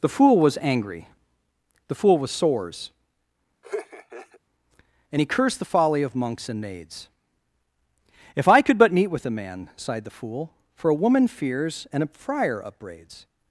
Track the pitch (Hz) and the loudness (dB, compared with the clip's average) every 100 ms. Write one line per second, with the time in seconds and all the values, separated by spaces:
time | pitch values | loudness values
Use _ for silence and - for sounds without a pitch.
0 | - - 277 220 151 - 143 123 101 85 | -2 4 6 8 4 2 -2 -2 -4 -12
1 | - _ _ _ _ _ _ _ _ 139 | -16 _ _ _ _ _ _ _ _ 0
2 | 208 170 131 - 165 120 87 - - _ | 4 4 2 -2 0 -2 -6 -12 -18 _
3 | _ _ _ _ _ _ - - - - | _ _ _ _ _ _ -10 -10 -10 -20
4 | _ - - _ _ _ _ _ _ _ | _ -20 -20 _ _ _ _ _ _ _
5 | _ 147 147 - 262 - 185 185 160 147 | _ -4 -2 0 0 -2 -2 0 2 0
6 | 143 127 120 117 - 110 104 90 78 - | -2 -4 -6 -8 -8 -8 -10 -14 -16 -20
7 | - _ _ _ _ _ _ _ _ _ | -20 _ _ _ _ _ _ _ _ _
8 | _ _ - - 151 240 285 220 226 180 | _ _ -10 0 6 6 4 4 4 4
9 | 196 151 127 110 95 92 87 - - 113 | 0 -2 -6 -8 -8 -12 -16 -12 -8 -8
10 | 107 - 113 120 160 _ _ _ 165 151 | -10 -14 -12 -10 -12 _ _ _ 0 2
11 | 220 262 247 - 139 127 160 - - 143 | 2 2 2 -2 -6 -4 -6 -8 -8 -4
12 | 156 _ - 294 196 107 101 _ 98 82 | -4 _ -8 -4 -2 -4 -10 _ -18 -16
13 | 82 - _ _ _ | -20 -20 _ _ _